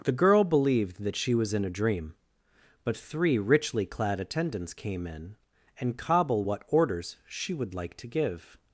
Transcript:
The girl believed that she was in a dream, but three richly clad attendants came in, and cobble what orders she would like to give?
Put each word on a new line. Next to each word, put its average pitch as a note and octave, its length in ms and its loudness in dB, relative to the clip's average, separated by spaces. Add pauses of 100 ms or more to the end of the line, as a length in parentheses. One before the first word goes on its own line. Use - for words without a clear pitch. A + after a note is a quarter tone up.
The - 80 2
girl F#3+ 320 6
believed C3+ 600 2
that G2+ 120 -2
she B2 200 0
was A2 180 0
in G#2 100 0
a F#2+ 60 -2
dream, F2+ 460 -2 (680)
but A2+ 140 -2
three D#3 400 0
richly A2 480 2
clad G2+ 340 -2
attendants A2 540 -4
came F#2 320 -6
in, E2 300 -12 (440)
and B2 180 -2
cobble C#3+ 460 2
what G2 280 -2
orders A#2 480 2 (100)
she - 240 -8
would B2 220 -4
like F2 240 -6
to B2 100 -14
give? A#2+ 500 -4 (160)